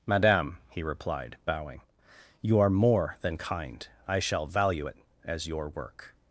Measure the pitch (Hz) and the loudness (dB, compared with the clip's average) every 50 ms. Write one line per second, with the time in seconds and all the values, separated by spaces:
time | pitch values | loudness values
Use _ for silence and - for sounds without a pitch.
0 | _ - 101 98 98 107 101 90 76 69 87 - - - - 90 80 78 76 - | _ 2 2 6 8 6 6 6 4 -2 -6 -14 -20 -12 -10 -6 -6 -6 -6 -6
1 | - 87 78 69 64 58 - - _ 87 78 78 76 71 64 - - _ _ _ | -6 -6 -6 -6 -8 -12 -14 -6 _ -4 -4 -4 -6 -10 -14 -16 -20 _ _ _
2 | _ - - - - - _ _ - 110 110 104 101 98 98 98 110 120 117 98 | _ -20 -20 -20 -20 -20 _ _ 0 2 4 6 6 4 4 4 4 4 4 4
3 | 80 76 - - - 90 82 78 - - 95 87 78 64 60 - - - - _ | 2 -2 -6 -4 -4 -4 -4 -4 -6 -6 -6 -6 -6 -10 -12 -14 -18 -20 -20 _
4 | _ - 95 95 - - 98 82 78 73 87 101 101 98 90 76 73 69 - - | _ -4 -2 -2 -2 -2 -2 -4 -4 -2 0 2 2 2 0 0 -4 -8 -10 -12
5 | _ _ _ _ - - 85 80 80 82 78 78 76 76 78 78 62 - _ - | _ _ _ _ -8 -8 -8 -6 -6 -6 -6 -6 -6 -8 -8 -10 -12 -12 _ -20
6 | - - _ _ _ _ | -20 -20 _ _ _ _